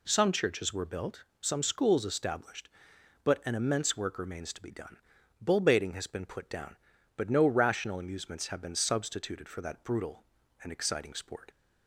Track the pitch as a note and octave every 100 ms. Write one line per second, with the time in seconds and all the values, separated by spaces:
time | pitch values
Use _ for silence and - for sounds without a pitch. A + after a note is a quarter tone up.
0 | - - G#3 F3+ G2+ - - G2 E2+ F2
1 | A#2 - - _ - D3 C#3 - B3 D#3+
2 | G2+ - F#2+ E2 - - - - - -
3 | - _ - C#3 B2+ A2+ B2 C#3+ D3+ -
4 | G2 - F#2 E2+ E2 - - - - -
5 | _ _ _ _ A2 G3 F3+ A2+ F#2+ F2+
6 | - G2 F#2 - - F2 C#2+ - _ _
7 | _ - G#2 C#3 D3+ A#2+ A#2+ A2 A2 F#2
8 | F2+ F#2+ - E2 - F#2 F2 E2+ - A2+
9 | - G2+ - F2 - - E2 D2+ - A#2
10 | E2+ D2 _ _ _ _ F2 E2 - D2+
11 | D2 C#2 - - - _ _ _